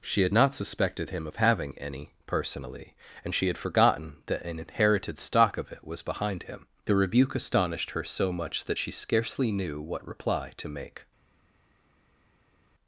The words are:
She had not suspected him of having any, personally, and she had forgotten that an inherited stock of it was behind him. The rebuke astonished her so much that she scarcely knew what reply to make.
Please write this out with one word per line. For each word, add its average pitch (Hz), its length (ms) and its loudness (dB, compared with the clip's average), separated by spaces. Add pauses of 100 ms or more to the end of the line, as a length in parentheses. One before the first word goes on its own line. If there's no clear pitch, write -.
She - 220 0
had 90 100 2
not 127 240 4
suspected - 540 -2
him 80 180 -6
of 76 100 -8
having 107 420 2
any, 71 360 -8 (120)
personally, 69 680 -4 (300)
and 92 100 -4
she 95 140 2
had 87 100 0
forgotten 85 600 2 (100)
that - 160 -2
an 82 160 -6
inherited 101 580 0
stock 113 400 4
of 78 140 -8
it - 120 -16
was 80 180 -6
behind 101 420 -4
him. - 240 -12 (180)
The 104 100 4
rebuke 104 400 4
astonished 90 540 0
her 82 140 -4
so 95 280 0
much 85 340 -4
that - 140 0
she - 140 -4
scarcely 113 600 0
knew 87 300 -2
what 80 240 -6
reply 76 520 -2
to - 100 -8
make. 73 380 -8 (1800)